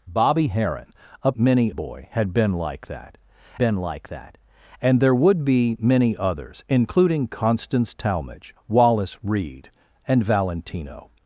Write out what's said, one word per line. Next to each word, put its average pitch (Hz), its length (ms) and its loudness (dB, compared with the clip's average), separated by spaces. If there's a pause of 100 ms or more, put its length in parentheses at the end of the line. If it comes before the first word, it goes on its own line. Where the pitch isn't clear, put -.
Bobby 143 420 0
Harron, 87 400 -4 (340)
a 135 120 4
many 120 360 4
boy, 69 420 -8
had 98 220 -2
been 107 200 2
like 80 340 -6
that - 300 -14 (400)
been 117 180 0
like 85 320 -8
that. - 280 -16 (440)
And 127 200 2
there 131 140 4
would 160 280 2
be 123 360 0
many 120 380 2
others, 92 520 -6
including 143 580 2
Constance 113 640 -2
Talmadge, - 600 -6 (140)
Wallace 113 560 2
Reid, 92 480 -4 (360)
and 127 160 2
Valentino. 92 840 -4 (160)